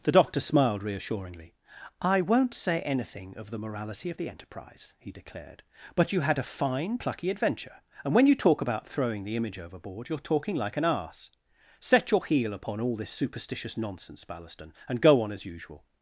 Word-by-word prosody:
The - - +2
doctor - - +6
smiled 130 -9 +3
reassuringly. 95 -5 -7 0.5
"I 190 +1 +4
won't 235 +6 +3
say 170 -3 0
anything 120 - -5
of 110 -1 -13
the 115 - -6
morality 105 - -7
of 170 - -8
the - - -5
enterprise," - - -14
he - - -13
declared, - - -16 0.3
"but 175 -3 +3
you 185 -3 +1
had 145 -1 +2
a 130 - -6
fine, 140 - -2
plucky 185 -7 -4
adventure, 195 - -2 0.2
and - - -1
when 265 - +8
you 285 - +8
talk 175 - +4
about 115 -3 -3
throwing 115 -8 -2
the 105 +3 -5
Image 115 -4 -3
overboard, 95 +6 -12
you're 155 -2 -4
talking 150 +6 -1
like - - -3
an - - +1
ass. - - -2 0.5
Set 250 -2 +4
your 205 -3 +4
heel 120 -9 +1
upon 105 +2 -7
all 120 +1 -1
this 110 -3 -7
superstitious - - -5
nonsense, 105 -5 -8
Ballaston, 80 -2 -14 0.2
and 125 -2 -4
go 150 -4 +9
on 110 -2 -3
as 100 -1 -10
usual. 85 -4 -14
115 Hz, 190 wpm, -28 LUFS, 100-160 Hz, 0.5 s, go